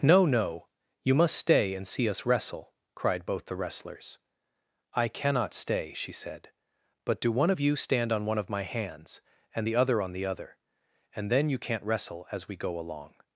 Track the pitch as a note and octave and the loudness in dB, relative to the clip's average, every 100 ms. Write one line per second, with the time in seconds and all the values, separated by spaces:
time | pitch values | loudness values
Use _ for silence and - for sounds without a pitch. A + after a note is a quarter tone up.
0 | C3+ F#3 E3+ B2 F#2 E2 - _ _ _ | 8 8 8 4 0 -4 -12 _ _ _
1 | B2+ C3+ E3 - - C#3+ G2+ F#2+ F#2+ - | 2 4 4 4 6 4 4 -2 -4 0
2 | A2+ F#2+ A#2+ B2 - E2 - _ _ - | 0 0 0 2 2 -4 -12 _ _ -2
3 | A2 F2+ F2+ G2 - F#2 F2+ - F2 D#2 | -2 0 -2 -6 -4 -6 -4 -4 -8 -10
4 | - - _ _ _ _ _ _ _ - | -12 -12 _ _ _ _ _ _ _ -2
5 | A#2 - C#3+ C#3 G2+ - - G2+ D#2+ - | -2 -2 0 0 0 -4 -2 -2 -4 -8
6 | - - E2+ D#2+ - _ _ _ _ _ | -8 -8 -8 -12 -16 _ _ _ _ _
7 | - A2 A#2 A2+ E3+ D#3+ C#3+ D3 - B2 | -4 0 0 2 2 2 0 0 0 0
8 | A#2 G#2+ G#2 A2 G2+ G2+ F#2+ A#2+ G2 D#2 | 0 -2 0 -2 -2 -6 -4 -6 -6 -10
9 | E2 - _ _ _ A#2 G#2+ A2+ C3 A2+ | -12 -14 _ _ _ -4 0 2 2 2
10 | F#2+ F#2 F#2+ F2+ E2 _ _ _ _ _ | -2 -4 -4 -6 -10 _ _ _ _ _
11 | _ - G2+ B2+ D3+ C3+ - A2+ G2+ A2 | _ -6 0 2 2 -2 -4 -4 -2 -2
12 | - F2 F2+ G2 - F#2 F#2+ E2+ E2 D#2 | -2 -6 -8 -8 -8 -6 -4 -4 -6 -10
13 | D2 _ _ | -12 _ _